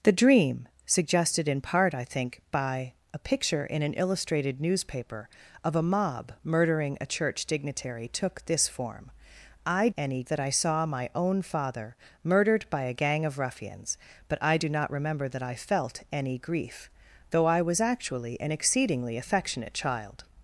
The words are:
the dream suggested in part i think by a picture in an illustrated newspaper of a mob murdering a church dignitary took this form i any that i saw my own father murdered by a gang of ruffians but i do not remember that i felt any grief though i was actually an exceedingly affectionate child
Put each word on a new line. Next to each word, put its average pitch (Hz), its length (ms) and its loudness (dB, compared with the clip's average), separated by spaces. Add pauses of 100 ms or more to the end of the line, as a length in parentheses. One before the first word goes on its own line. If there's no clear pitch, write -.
the 214 80 8
dream 180 560 6 (200)
suggested 170 600 2
in 139 140 0
part 180 320 2
i 123 120 -6
think 123 360 -4 (100)
by 131 420 -2 (200)
a 147 60 -8
picture - 480 0
in 151 160 0
an 147 100 0
illustrated 151 640 0
newspaper 143 720 -4 (340)
of 160 120 0
a 160 80 4
mob 165 480 0 (120)
murdering 156 560 2
a - 60 -6
church - 400 -4
dignitary 131 640 -6
took - 380 -4
this 160 220 2
form 117 440 -8 (520)
i 190 340 2
any 135 300 -2
that 151 100 0
i 139 140 -2
saw 160 340 0
my 131 300 -4
own 185 260 2
father 127 540 -4 (280)
murdered 208 460 4
by 139 140 -2
a 127 100 -2
gang 151 320 0
of 139 140 -4
ruffians 104 580 -6 (300)
but - 140 -2
i 156 160 4
do 156 120 0
not 147 220 -2
remember 143 360 -2
that 127 140 -6
i 123 140 -6
felt - 560 -2
any 135 260 -2
grief - 500 -6 (440)
though 165 140 6
i 165 140 6
was 175 200 2
actually 131 600 -2
an 147 120 -2
exceedingly 143 640 2
affectionate 123 560 -2
child 117 500 -4 (200)